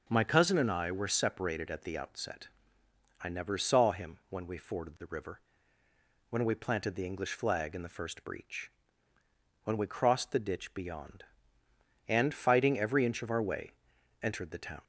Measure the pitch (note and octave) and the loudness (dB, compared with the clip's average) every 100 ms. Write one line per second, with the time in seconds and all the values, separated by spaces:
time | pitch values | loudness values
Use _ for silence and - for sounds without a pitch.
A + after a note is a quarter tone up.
0 | _ A2+ A2 D#3 E3+ F#3 A#2+ F2 E2+ F#2+ | _ 2 4 4 6 4 2 0 -2 -4
1 | G2+ - A2 - F#2 D#2+ D#2+ D#2+ - D#2 | -2 0 0 0 -4 -4 -6 -8 -6 -8
2 | C2+ - - - - _ _ _ _ _ | -8 -10 -12 -12 -16 _ _ _ _ _
3 | _ _ F2+ F2 F2+ G2 - C3 A2+ F2+ | _ _ -6 -6 -2 -2 4 6 6 2
4 | E2 - _ F#2+ F2 F2 - F#2+ D#2+ D#2 | -10 -14 _ -10 -8 -10 -6 -6 -6 -12
5 | F2 D#2+ D#2 - _ _ _ _ _ _ | -10 -8 -8 -16 _ _ _ _ _ _
6 | _ _ _ A#2 A2+ A2 - A2 G#2 F#2 | _ _ _ 0 0 -2 -2 -2 -2 -4
7 | F2+ F#2+ F#2 - A2+ F2 D#2 F2+ E2+ - | -6 -4 -6 -2 0 0 -2 -6 -10 -8
8 | E2 - - - - - - _ _ _ | -8 -8 -10 -12 -10 -12 -12 _ _ _
9 | _ _ _ _ _ _ - G#2+ G2+ - | _ _ _ _ _ _ -4 -2 -2 2
10 | B2 C3 - C3 G2+ F2+ - - F2 D#2+ | 4 4 0 -2 -2 -6 -6 -8 -8 -8
11 | D2 - - _ _ _ _ _ _ _ | -12 -18 -20 _ _ _ _ _ _ _
12 | - A2+ C#3 - - B2 C#3 B2+ G#2+ C#3 | 2 4 4 2 6 6 6 2 2 4
13 | A#2+ A2+ A2+ A2+ G2+ D2+ - _ _ _ | 4 0 -2 0 0 -2 -6 _ _ _
14 | _ _ A#2 - E2+ E2+ - C#2+ | _ _ -4 -4 -8 -10 -10 -12